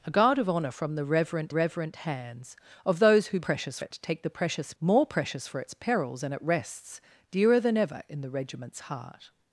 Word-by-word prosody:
A 160 - -8
guard 240 - +6
of 245 - 0
honour 170 -7 0
from 155 +4 -5
the 145 -1 -3
reverent 160 0 0
reverent 165 +1 -1
hands 125 -5 -9 0.3
Of 190 -3 +1
those 215 -2 +8
who 190 -2 -2
precious 145 -5 -3
it - - -10
take 165 0 -4
the 160 - -2
precious 160 -3 -4
More 215 - +5
precious - - -3
for - - -7
its - - -10
perils 170 - -2
and 140 -1 -4
it 140 - -8
rests 170 +1 -3 0.3
Dearer 220 +6 +6
than 235 -2 +2
ever 210 -3 -1
in 150 -2 -9
the 135 - -8
regiment's 130 -2 -8
heart. - - -12
165 Hz, 200 wpm, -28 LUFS, 145-200 Hz, 0.3 s, those